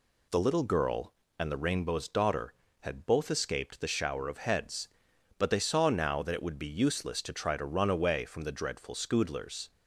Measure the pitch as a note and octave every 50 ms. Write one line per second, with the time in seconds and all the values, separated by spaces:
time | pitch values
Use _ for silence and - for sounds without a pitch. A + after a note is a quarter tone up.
0 | _ _ _ _ _ _ - F2 F#2 B2+ D3+ E3+ C#3 G#2+ F#2+ D#2+ C#2 B1+ A#1 A#1+
1 | - - _ _ _ _ _ - E2+ D#2 D2 C2+ D2 E2+ F#2 F#2 F2 E2 E2+ D#2+
2 | - - - G#2 G#2 G#2+ F2 C2 A1+ - _ _ _ _ _ _ - - C#2 C#2
3 | - - A2+ C#3+ D3+ - D#3+ - - - D#2 C#2 C2+ - - - - - - -
4 | - D2 C2+ C2+ C2+ C#2+ D2 - - A#2 G#2+ E2 C#2+ - - - - _ _ _
5 | _ _ _ _ _ _ _ _ G2 F#2+ A2 G2+ - - - D#3 E3 D#3 B2 F2
6 | D#2+ D2 C#2+ D2 - E2+ E2+ - - F2 D#2 C#2 D2+ D2 D2 F2 B2+ D3 - -
7 | - C2 A#1 - - - - - - E2 D2 C#2+ D2 C#2+ D2+ F#2 G2+ G2+ F#2+ E2
8 | E2 F2 D#2+ C#2 B1+ - - E2 D#2 D2 C#2+ - D#2 C2 B1+ - - - - -
9 | - - - A#2 A2 D#2 C#2+ B1 - - - - - - _ _ _